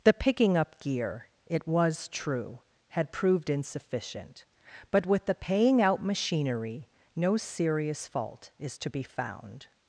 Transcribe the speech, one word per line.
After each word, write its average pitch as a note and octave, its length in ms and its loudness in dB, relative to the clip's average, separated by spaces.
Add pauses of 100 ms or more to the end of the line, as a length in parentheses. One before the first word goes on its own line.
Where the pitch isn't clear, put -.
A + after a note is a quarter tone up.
The A3 100 8
picking A3 440 4
up - 220 -2
gear, A#2+ 480 -4 (180)
it E3 220 -4
was E3 400 0
true, A#2+ 520 -6 (300)
had D#3+ 220 -4
proved F#3 380 2
insufficient, - 960 -6 (440)
but G3 160 2
with F#3+ 200 2
the G3 100 0
paying A#3 460 4
out G3 220 2
machinery C3+ 840 -2 (280)
no F3+ 220 0
serious D#3 720 -2
fault - 520 -8
is C#3+ 200 -10
to - 100 -8
be C3+ 140 -4
found. A2+ 640 -10 (240)